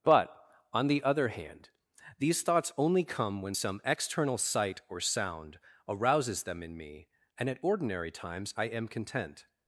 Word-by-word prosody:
But, - - +7 0.4
on 125 +5 +3
the 145 0 +3
other 140 0 +4
hand, 85 -9 -11 0.5
these 165 +5 +3
thoughts 170 0 +3
only 175 +6 +4
come 100 - -3
when 95 +1 -5
some 100 +1 -1
external 140 -8 +1
sight 95 0 +1
or - - -9
sound 80 -5 -1 0.3
arouses 115 - +2
them 85 -1 -7
in 85 0 -12
me, 75 -1 -15 0.3
and 125 +2 -1
at 130 - -4
ordinary 115 - 0
times 95 +4 -8
I 105 - +1
am 115 0 -4
content. 110 - -6
110 Hz, 160 wpm, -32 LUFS, 95-140 Hz, 0.5 s, But